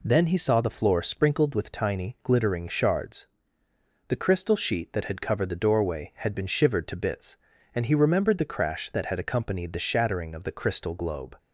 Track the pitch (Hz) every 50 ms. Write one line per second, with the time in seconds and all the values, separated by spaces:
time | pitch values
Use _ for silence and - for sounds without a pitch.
0 | - 117 120 160 175 160 185 175 - - 120 113 117 113 - - 113 104 92 85
1 | 85 - - _ 151 151 143 - 151 143 - 107 - - - - 113 104 101 95
2 | 90 104 - _ _ - 123 123 113 104 92 85 85 85 - - 123 104 87 76
3 | - - - - - _ _ _ _ _ _ _ _ _ _ _ _ _ _ _
4 | _ _ 123 - - - 185 180 - - 214 - - - 107 87 85 _ - 107
5 | - - 98 - - - 110 98 98 92 87 87 - 107 107 110 104 92 82 78
6 | 73 - _ - - 110 104 98 95 92 - - 151 139 120 87 80 - - 87
7 | - 92 71 _ - - - _ _ _ _ _ _ _ _ 120 117 113 151 147
8 | 147 151 170 190 202 220 208 170 156 - - - 90 76 78 - - - - 107
9 | - - 95 87 87 - - 123 110 - 98 90 87 85 85 87 - - - 117
10 | 117 110 98 90 82 80 80 80 98 - - - - 117 - - - 87 85 80
11 | 87 82 76 69 65 65 - - _ _